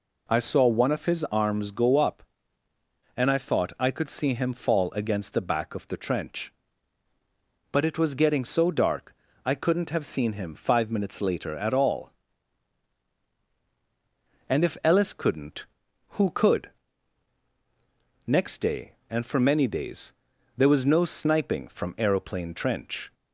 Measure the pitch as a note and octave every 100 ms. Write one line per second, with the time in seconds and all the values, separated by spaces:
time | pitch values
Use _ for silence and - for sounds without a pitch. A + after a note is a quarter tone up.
0 | _ _ - A#2 - D3 B2+ A2 C3 D3+
1 | - E3+ D#3 G#2+ G#2+ G#2 G2+ G2+ A#2+ C#3
2 | C#3 _ - _ _ _ _ _ _ _
3 | _ - B2+ C3+ - G#2+ F2+ - B2+ C3
4 | D3+ - C#3+ A#2+ C3 A#2+ - G#2+ F2+ G#2
5 | G#2+ G#2 - A#2 F2+ D#2+ D#2+ F#2+ - F#2
6 | - A#2+ D#2 - - _ _ _ _ _
7 | _ _ _ _ _ _ _ C#3+ D#3 D#3
8 | D#3+ C3+ D3+ D3 B2 - E3+ C#3+ F#2 D2
9 | - _ _ _ B2+ C#3 - E3 F3 D#3+
10 | C#3+ - A#2 G#2 F2 D#2+ - A#2+ A2 A2
11 | G2+ - G2 F2 E2 D#2 G#2+ C3 C3+ C2+
12 | C2 _ _ _ _ _ _ _ _ _
13 | _ _ _ _ _ _ _ _ _ _
14 | _ _ _ _ _ C#3 E3 - D#3 F#3
15 | G3+ - B2 D2+ D2 - - _ _ _
16 | _ - G3 - G#3 G2 - _ _ _
17 | _ _ _ _ _ _ _ _ _ _
18 | _ _ - D3 F#3 - F#2+ C#2 - _
19 | _ A2+ A#2 C3+ B2+ D3+ B2+ E2 B1+ -
20 | - _ _ _ _ - C#3 C#3+ C3 D#3+
21 | F3 - D3+ D#3 - D#2+ B1+ - F2+ -
22 | G#2+ G2 - F#2 E2+ E2+ C3 F2+ - -
23 | - _ _